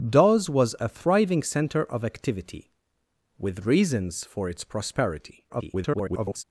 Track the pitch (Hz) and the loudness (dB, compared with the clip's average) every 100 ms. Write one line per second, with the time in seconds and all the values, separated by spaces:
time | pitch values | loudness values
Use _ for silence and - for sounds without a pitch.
0 | 117 131 196 220 180 135 120 - 113 - | 6 6 6 4 2 2 2 0 -6 -2
1 | 170 196 202 175 - 147 151 156 - 120 | 2 4 4 0 0 -2 0 -2 -2 -4
2 | 110 - - 98 87 78 _ _ _ _ | -6 -4 -4 -4 -8 -16 _ _ _ _
3 | _ _ _ _ 98 92 98 160 196 120 | _ _ _ _ -6 -4 2 4 4 0
4 | 92 - - - 90 85 - 107 - - | -2 -6 -10 -6 -6 -6 -8 -8 -6 -2
5 | 113 76 - - _ 123 - - 90 143 | -2 -4 -12 -20 _ -10 -4 -4 -2 -2
6 | 98 - 110 - - | -2 -2 -4 -6 -12